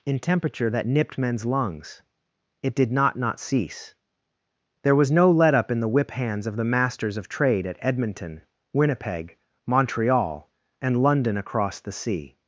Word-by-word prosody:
In 140 -1 -2
temperature 155 -6 -1
that 115 -2 -2
nipped 145 +6 0
men's 120 -3 -2
lungs 115 - -3 0.6
it 135 - -3
did 130 -4 +2
not 135 +1 +2
not 120 -3 -2
cease. 125 - -4 0.9
There 140 0 +5
was 145 -1 +4
no 175 +3 +7
let 160 -3 +6
up 120 -1 +2
in 120 - 0
the 115 - -1
whip 140 +6 +1
hands 110 -5 -4
of 110 -1 -5
the 115 - -1
masters 120 -3 0
of 105 - -8
trade 125 -10 +1
at 90 -1 -7
Edmonton, 105 -11 -4 0.3
Winnipeg, 115 - -1 0.3
Montreal, 120 - +1 0.3
and 130 -1 +1
London 135 -7 +3
across 100 -1 -3
the 100 - -11
sea. 85 - -6
120 Hz, 165 wpm, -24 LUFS, 105-135 Hz, 0.9 s, no